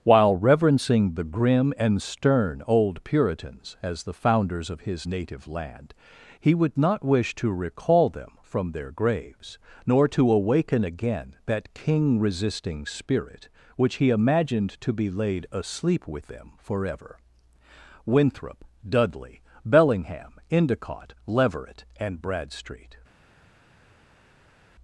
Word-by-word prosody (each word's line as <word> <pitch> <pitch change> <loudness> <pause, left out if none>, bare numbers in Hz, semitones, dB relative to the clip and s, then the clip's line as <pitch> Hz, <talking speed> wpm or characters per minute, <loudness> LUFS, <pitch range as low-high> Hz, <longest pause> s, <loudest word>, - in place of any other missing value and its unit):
While 110 -3 +7
reverencing 125 - +4
the 90 - -5
grim 125 - +2
and 110 -4 +1
stern 110 - 0
old 105 -7 +2
Puritans 150 - -2
as 85 -3 -6
the 90 - -10
founders 95 -8 0
of 85 -1 -11
his 85 -3 -7
native 90 -3 -8
land, 80 -4 -11 0.5
he 150 - +4
would 165 -3 0
not 170 +9 +2
wish 135 -4 +2
to 115 - -2
recall 120 - +2
them - - -15
from 90 -5 -5
their 70 -4 -9
graves, 110 - -4 0.3
nor 135 +4 +5
to 130 -5 +3
awaken 115 +3 +2
again 85 - -5
that 110 -2 -4
king 150 -6 +1
resisting 95 -6 -3
spirit, - - -5 0.3
which 130 0 +1
he 135 -3 +3
imagined 120 - +1
to 125 - -2
be 105 -2 -2
laid 95 -3 -4
asleep 165 - -3
with 75 -2 -11
them - - -18
forever. 95 -1 -7 0.9
Winthrop, 140 +2 +1 0.2
Dudley, 65 -1 -1 0.2
Bellingham, 120 - +3 0.2
Endicott, 165 -1 -1
Leverett, 125 - -1
and 95 -6 -6
Bradstreet! 70 -8 -9
110 Hz, 120 wpm, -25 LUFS, 90-130 Hz, 0.9 s, While